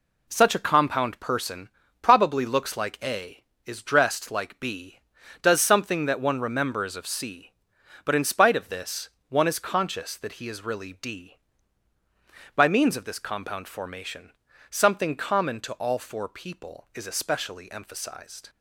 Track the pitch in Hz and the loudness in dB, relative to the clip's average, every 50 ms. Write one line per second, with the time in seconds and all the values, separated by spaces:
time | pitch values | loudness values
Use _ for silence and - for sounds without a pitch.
0 | _ _ _ _ _ _ - - 233 226 - 170 - - 156 151 147 139 - 135 | _ _ _ _ _ _ 4 4 4 6 4 -2 0 4 4 4 4 4 0 -2
1 | 127 117 101 _ - - 127 113 - - 90 90 95 - _ _ _ _ _ _ | -2 -2 -4 _ -4 -4 -2 -2 -4 -6 -10 -12 -14 -18 _ _ _ _ _ _
2 | - - 247 240 208 160 143 135 127 113 123 135 - - - 117 107 104 - - | 6 8 8 8 8 2 2 -2 -2 2 0 0 0 -2 -4 -4 -4 -4 -6 -8
3 | 139 131 117 98 90 90 - _ _ _ _ _ _ - 117 - - - 139 147 | -6 -6 -6 -6 -8 -12 -18 _ _ _ _ _ _ -14 -14 -12 -6 4 6 6
4 | 135 113 - - - - 110 104 98 - - _ 131 127 107 90 87 92 - _ | 6 6 2 -6 -8 -4 -4 -4 -4 -4 -10 _ -6 -6 -6 -6 -10 -16 -20 _
5 | _ _ _ _ - - - - - 175 175 165 - - 208 202 185 - 180 165 | _ _ _ _ -20 -20 -20 2 4 4 6 6 6 6 6 4 4 0 -2 0
6 | 151 139 135 - 127 143 139 127 123 117 120 131 143 135 113 107 98 95 90 90 | 0 0 0 0 0 0 0 0 -2 -2 0 0 0 0 0 -2 -4 -4 -6 -10
7 | - - - - 139 117 92 87 - _ _ _ _ _ _ _ _ _ - - | -8 -6 -6 -6 -6 -8 -10 -14 -20 _ _ _ _ _ _ _ _ _ -20 -8
8 | _ - 147 147 143 - - - 190 226 226 135 - - 95 90 90 - - - | _ 0 0 2 0 0 4 6 6 6 6 2 -4 -6 -10 -10 -8 -8 -8 -10
9 | - - _ _ _ _ 127 143 156 165 156 - - - - 185 196 - - - | -10 -12 _ _ _ _ 2 2 2 2 0 -4 -6 -2 0 0 0 0 -4 -8
10 | 123 - - - - 104 - - 123 117 110 101 98 113 113 101 95 95 92 _ | -8 -10 -12 -10 -10 -12 -12 -10 -12 -12 -12 -10 -6 -6 -6 -6 -8 -14 -14 _
11 | - 123 110 92 87 87 - _ _ _ _ _ _ _ _ _ _ _ _ _ | -10 -10 -10 -12 -16 -20 -20 _ _ _ _ _ _ _ _ _ _ _ _ _
12 | _ _ _ _ _ _ _ - - - _ - 143 151 185 247 302 254 147 120 | _ _ _ _ _ _ _ -20 -20 -6 _ 4 4 6 6 4 4 2 0 -2
13 | 98 107 98 - - - 107 101 98 - 104 95 92 - - 107 95 90 92 92 | -8 -8 -10 -10 -8 -8 -8 -8 -6 -8 -8 -10 -10 -10 -10 -10 -8 -8 -10 -12
14 | 95 - - 90 87 - _ _ _ _ _ - - _ - - - 202 196 196 | -12 -12 -12 -14 -16 -20 _ _ _ _ _ -20 -20 _ 0 4 4 4 4 2
15 | 190 160 139 - - - 202 196 185 147 117 110 - - 117 _ 110 123 127 123 | -2 -4 -2 -4 -2 0 0 2 2 0 -4 -6 -10 -12 -8 _ -2 -2 -2 -2
16 | - - - 110 104 - _ - - 180 175 _ - 92 - - _ _ _ 123 | -4 -8 -6 -6 -6 -6 _ -14 -14 -14 -14 _ -16 -16 -16 -18 _ _ _ -12
17 | 104 98 - - - - 151 - - - 92 90 87 - - 107 98 - - - | -12 -8 -8 -6 -2 -2 -2 -2 -2 -10 -10 -14 -14 -14 -14 -14 -14 -14 -12 -12
18 | - - - - - - - - - - _ _ | -12 -12 -12 -14 -16 -16 -18 -18 -18 -20 _ _